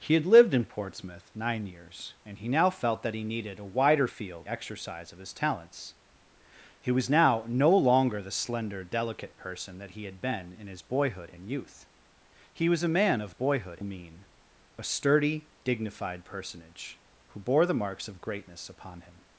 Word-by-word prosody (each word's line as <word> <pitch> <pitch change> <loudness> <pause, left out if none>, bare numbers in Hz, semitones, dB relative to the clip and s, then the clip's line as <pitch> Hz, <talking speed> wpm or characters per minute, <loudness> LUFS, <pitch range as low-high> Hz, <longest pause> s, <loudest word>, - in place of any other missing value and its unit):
He 155 - +3
had 160 -1 +2
lived 230 - +10
in 120 -2 +2
Portsmouth 95 -3 -10
nine 110 -1 -3
years, 85 -2 -13
and 100 -1 -14
he 110 - -9
now 160 +9 +4
felt 120 -11 -2
that 115 - -2
he 110 0 -6
needed 110 -2 -6
a 105 - -12
wider 135 +6 +4
field 90 -8 -9
exercise 85 0 -8
of 85 - -21
his 95 0 -11
talents. - - -4 0.9
He 125 - -2
was 125 0 +1
now 145 -7 +5
no 130 +6 +4
longer 130 - +5
the 95 -1 -11
slender, 105 -2 -3
delicate 115 +4 -5
person 95 0 -10
that 100 0 -13
he 105 +1 -11
had 95 -1 -12
been 90 -8 -5
in 105 - -14
his 95 -2 -13
boyhood 120 -11 -2
and 90 +6 -14
youth. 140 -1 -8 0.7
He 165 - -1
was 170 -1 +2
a 170 - +2
man 175 - +3
of 100 -5 -10
boyhood 115 - -2
mien 90 -2 -12 0.5
a - - -11
sturdy, 150 +2 +2 0.2
dignified 105 -7 -4
personage, 90 -3 -12 0.3
who 105 - -15
bore 140 - +4
the 180 - 0
marks 100 +2 -4
of 95 -5 -15
greatness 90 -4 -9
upon 90 -2 -16
him. 85 0 -24
110 Hz, 180 wpm, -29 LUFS, 95-130 Hz, 0.9 s, lived